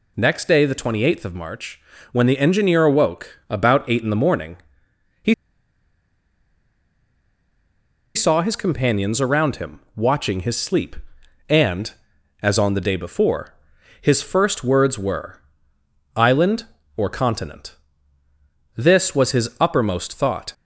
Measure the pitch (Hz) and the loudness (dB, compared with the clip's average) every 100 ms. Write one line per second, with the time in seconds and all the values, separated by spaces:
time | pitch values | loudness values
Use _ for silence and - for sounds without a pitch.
0 | _ - 117 165 - 156 147 135 123 110 | _ -2 -2 -2 2 2 2 0 -4 0
1 | 131 - 98 87 82 107 - - _ - | 0 -2 -8 -10 -12 -12 -16 -18 _ -20
2 | - 120 123 135 147 190 202 165 156 143 | -4 2 2 4 2 2 2 4 4 4
3 | 110 87 - - _ 110 117 139 - 117 | 2 -2 -16 -20 _ 0 2 2 2 -2
4 | 110 107 151 127 80 87 _ _ _ _ | 0 0 0 0 -6 -16 _ _ _ _
5 | _ _ - 226 _ _ _ _ _ _ | _ _ 0 0 _ _ _ _ _ _
6 | _ _ _ _ _ _ _ _ _ _ | _ _ _ _ _ _ _ _ _ _
7 | _ _ _ _ _ _ _ _ _ _ | _ _ _ _ _ _ _ _ _ _
8 | _ - 170 160 185 - 190 143 127 104 | _ -2 0 0 -2 -4 -4 -2 0 0
9 | 98 113 127 147 156 - 80 76 _ - | -2 -2 0 0 0 -4 -10 -12 _ -4
10 | 117 143 - 92 92 - - 180 - - | -2 0 -2 -4 -4 -6 -4 -4 -4 -12
11 | - - - _ _ 156 120 90 110 - | -16 -20 -20 _ _ 2 2 -2 -8 -14
12 | _ _ _ _ 104 104 101 98 95 92 | _ _ _ _ 0 2 2 0 -2 -4
13 | 85 - 208 80 - _ _ _ _ _ | -6 -2 0 0 -8 _ _ _ _ _
14 | - 139 - 185 196 - 123 135 135 120 | 0 0 0 0 0 -2 0 2 2 0
15 | 98 85 - - _ _ _ _ _ _ | -4 -4 -8 -20 _ _ _ _ _ _
16 | _ - 117 135 180 226 - _ _ - | _ 0 2 4 2 0 -8 _ _ -4
17 | 98 - 127 110 78 - - _ _ _ | -4 0 -2 -2 -8 -12 -20 _ _ _
18 | _ _ _ _ _ _ _ - 135 185 | _ _ _ _ _ _ _ 0 4 4
19 | - 143 127 127 113 _ 165 139 107 90 | 2 0 2 0 -2 _ 0 2 0 -4
20 | - - 135 92 - - | -8 -4 -2 -2 -10 -18